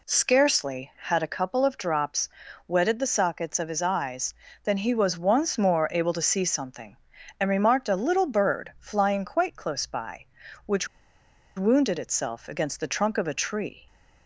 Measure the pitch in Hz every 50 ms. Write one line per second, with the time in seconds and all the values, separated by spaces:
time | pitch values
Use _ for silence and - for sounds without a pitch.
0 | _ - - - - - 254 262 285 294 - - - 139 131 127 131 - _ -
1 | - - 175 160 160 - - - 185 190 - 254 269 277 254 - - 175 160 147
2 | 147 143 - - - - _ - - - - - _ - 175 180 175 208 233 226
3 | 269 247 - 220 190 175 165 - 170 160 - 196 170 160 165 - 175 180 196 175
4 | 147 131 127 127 - - - - - - - _ _ 208 202 196 202 233 247 220
5 | 202 185 165 170 170 190 220 277 320 320 - - 202 190 175 160 156 - - 175
6 | 165 170 165 170 156 - - 196 185 - - - 135 131 - 123 113 104 - _
7 | _ _ _ - - - - _ 196 196 196 196 208 220 254 269 - - 190 180
8 | 220 320 359 381 381 311 220 208 202 175 139 - - - - - - - - 208
9 | 196 202 202 202 190 - - 330 359 359 - - - 170 143 - - - - 123
10 | 113 107 85 - - _ _ - - - - - - - 208 190 - - _ -
11 | _ _ _ _ _ _ _ _ _ _ _ 190 190 214 247 285 277 214 180 147
12 | 123 - - - 151 120 117 - - - 151 - 160 143 - - 160 147 - -
13 | 208 214 208 226 185 160 139 - - - - 214 190 - - - - _ _ _
14 | _ _ _ _ _